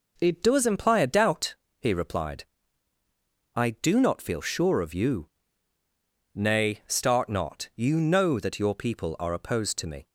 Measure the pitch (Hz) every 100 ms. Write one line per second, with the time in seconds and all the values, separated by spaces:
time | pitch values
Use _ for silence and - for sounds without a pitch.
0 | _ _ 175 165 226 277 240 196 - 226
1 | 131 196 214 160 - - _ _ 117 87
2 | 82 90 76 71 - _ _ _ _ _
3 | _ _ _ _ _ - 120 113 156 226
4 | 247 - - 80 - - 180 135 82 87
5 | 127 107 73 _ _ _ _ _ _ _
6 | _ _ _ - 104 110 107 104 - -
7 | 131 123 - 101 80 - - - 120 160
8 | 156 185 185 117 95 - 104 98 120 107
9 | 85 78 85 85 - 117 104 - 87 71
10 | -